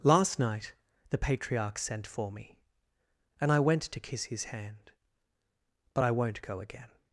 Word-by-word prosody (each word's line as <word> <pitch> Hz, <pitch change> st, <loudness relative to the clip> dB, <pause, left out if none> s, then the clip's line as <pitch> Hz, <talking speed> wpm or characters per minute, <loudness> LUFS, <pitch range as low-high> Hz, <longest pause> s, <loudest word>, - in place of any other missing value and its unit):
Last 170 Hz, +5 st, +7 dB
night 110 Hz, -4 st, -1 dB, 0.4 s
the -, -, +1 dB
Patriarch 120 Hz, -6 st, -1 dB
sent 110 Hz, -1 st, -3 dB
for 110 Hz, -3 st, -5 dB
me, 105 Hz, +1 st, -15 dB, 0.8 s
and 145 Hz, +1 st, +4 dB
I 150 Hz, -, +7 dB
went 155 Hz, +2 st, +5 dB
to 160 Hz, -, -6 dB
kiss 130 Hz, -6 st, -5 dB
his 115 Hz, -3 st, -4 dB
hand, 105 Hz, -2 st, -11 dB, 1.0 s
but 135 Hz, -, +4 dB
I 125 Hz, -, +5 dB
won't 115 Hz, -3 st, +1 dB
go 95 Hz, -3 st, -7 dB
again. 105 Hz, -, -14 dB
115 Hz, 160 wpm, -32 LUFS, 105-140 Hz, 1.0 s, Last